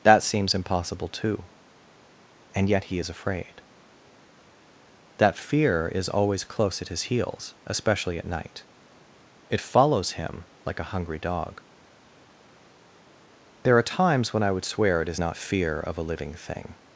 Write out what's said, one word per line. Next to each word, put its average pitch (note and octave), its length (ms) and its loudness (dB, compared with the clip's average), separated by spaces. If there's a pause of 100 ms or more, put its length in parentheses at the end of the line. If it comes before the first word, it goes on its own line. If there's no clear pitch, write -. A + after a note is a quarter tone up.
That G#2+ 200 8
seems G2 320 0
impossible, F2+ 540 -2
too. - 360 -4 (1080)
And F#2+ 120 2
yet F#2+ 180 2
he F2+ 140 -4
is E2+ 120 -4
afraid. - 520 -8 (1600)
That G2+ 200 4
fear G#2+ 560 0
is F#2 140 -2
always G2+ 380 0
close - 360 -2
at F2+ 60 -8
his - 160 -8
heels, - 520 -4 (120)
especially - 500 -2
at E2 100 -8
night. - 360 -8 (840)
It G#2+ 120 -2
follows B2+ 500 4
him - 340 -8 (200)
like - 140 -6
a E2 120 -8
hungry E2 280 -4
dog. F2 420 -6 (2000)
There B2 140 8
are A#2 60 6
times D3+ 500 2
when G#2+ 100 2
I G2+ 80 2
would F#2 140 -2
swear F#2 360 2
it D#2+ 80 -2
is E2+ 100 -6
not E2+ 200 -2
fear E2 420 -2
of E2+ 180 -6
a E2+ 60 -4
living D#2+ 320 -6
thing. - 420 -12 (200)